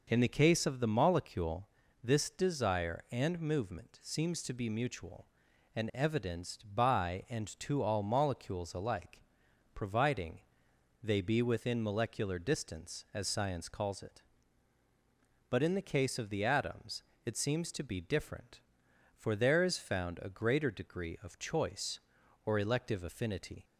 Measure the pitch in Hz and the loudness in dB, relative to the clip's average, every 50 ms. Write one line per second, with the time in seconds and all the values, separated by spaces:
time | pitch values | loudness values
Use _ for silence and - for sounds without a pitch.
0 | _ - 117 117 123 117 - - 147 165 170 - - 165 135 127 123 113 107 117 | _ 2 4 4 4 4 6 6 6 6 6 6 2 -2 0 0 0 2 4 6
1 | 139 180 180 147 - - - - 85 82 80 90 98 _ _ _ _ _ _ _ | 6 6 6 4 0 0 -4 -2 0 0 -2 -4 -8 _ _ _ _ _ _ _
2 | - 110 139 147 - - _ - 180 185 170 139 120 98 90 90 85 85 82 - | 2 2 2 2 2 -2 _ 0 0 0 2 2 2 2 2 2 0 0 -2 -6
3 | - _ 120 120 135 165 175 170 160 147 156 147 110 92 90 80 - - - - | -8 _ -2 0 0 0 0 -2 -2 0 0 0 0 -2 -8 -12 -12 -16 -20 -18
4 | - - - 151 156 175 170 - - - 127 120 123 113 107 110 123 120 - - | -10 -6 -2 0 0 0 0 -2 -4 -8 -4 -4 -2 -2 0 -2 -2 -2 -4 -8
5 | - 87 98 101 - _ _ _ _ _ _ _ _ _ _ 113 113 110 - 120 | -12 -14 -14 -16 -18 _ _ _ _ _ _ _ _ _ _ -4 -4 -4 -2 0
6 | 143 160 156 143 - 90 87 85 90 - - - - 107 101 117 120 131 127 104 | 0 0 0 0 -2 -2 -4 -4 -6 -10 -12 -14 -14 -4 2 4 4 6 6 4
7 | 90 87 90 98 - - 123 110 107 - - _ - - 143 139 107 104 110 107 | 2 0 -2 -4 -6 -6 -4 -4 -4 -6 -8 _ -4 -2 0 0 2 2 2 0
8 | 101 101 117 135 151 147 120 - - - 98 87 87 80 - 90 95 120 113 90 | 0 2 2 4 4 2 0 -4 -6 -6 -6 -6 -6 -6 -6 -4 -2 -2 -4 -4
9 | - - - - - _ _ _ _ _ _ _ _ _ _ - 113 98 98 117 | -6 -12 -20 -20 -20 _ _ _ _ _ _ _ _ _ _ -6 -6 0 2 2
10 | 135 151 139 104 85 82 - - _ _ _ _ _ _ _ _ _ _ _ _ | 4 4 2 -2 -6 -8 -10 -14 _ _ _ _ _ _ _ _ _ _ _ _
11 | - 104 104 101 92 95 113 117 120 120 117 110 - 123 120 120 110 104 101 110 | 0 2 2 2 4 4 2 4 4 4 2 0 0 0 0 0 0 0 2 0
12 | 117 - - - 113 98 92 87 85 127 156 - - - 85 80 82 - - - | 0 -2 -2 -4 -2 -2 -2 -2 0 -2 -2 -2 -2 -8 -10 -12 -10 -12 -14 -14
13 | - _ - 107 95 - - 110 101 98 90 85 - - - - 107 101 98 - | -14 _ -8 -4 -4 -2 0 0 0 0 -2 -4 -6 -10 -4 -2 -2 -2 -2 -6
14 | - - _ - _ _ _ _ _ _ _ _ _ _ _ _ _ _ _ _ | -10 -16 _ -20 _ _ _ _ _ _ _ _ _ _ _ _ _ _ _ _
15 | _ _ _ _ _ _ _ _ _ _ 123 123 147 165 185 196 185 - - 143 | _ _ _ _ _ _ _ _ _ _ 0 2 2 2 2 -2 -2 0 0 2
16 | 135 123 - - 113 101 107 98 101 117 139 143 - - - 107 - - - - | 2 2 0 -4 -4 -4 -2 0 2 2 2 2 0 -2 -8 -10 -12 -10 -12 -12
17 | _ _ _ _ _ 120 110 - - 143 147 165 170 - - - 151 127 101 90 | _ _ _ _ _ -6 -4 -2 0 0 0 0 -2 -4 -6 -8 -6 -4 -4 -6
18 | 85 _ 143 151 - - - - - _ - - _ _ _ _ _ _ _ _ | -2 _ -2 -2 -2 -4 -12 -12 -12 _ -20 -20 _ _ _ _ _ _ _ _
19 | _ _ _ _ - 113 107 101 120 131 151 170 180 185 175 - - - 101 92 | _ _ _ _ -2 -2 0 4 4 4 6 6 4 2 0 -4 -4 -2 -2 -2
20 | 90 87 87 - - 98 95 - 110 113 131 151 156 131 95 - 90 _ - 90 | -2 -2 -6 -8 -10 -12 -8 -2 2 2 2 2 2 -2 -4 -4 -12 _ -8 -6
21 | 87 82 90 - - 87 - _ - - 165 160 123 - 101 - - - - - | -6 -6 -6 -10 -12 -16 -12 _ -8 -2 0 0 0 -2 -4 -6 -8 -8 -8 -10
22 | _ _ _ _ _ _ _ _ _ 110 107 104 101 104 120 123 - - 113 92 | _ _ _ _ _ _ _ _ _ 0 2 2 2 2 0 0 0 -2 -4 -4
23 | 87 82 - - 123 113 101 85 - - 90 90 - _ _ | -4 -8 -6 -4 -4 -2 -2 -4 -6 -10 -14 -14 -16 _ _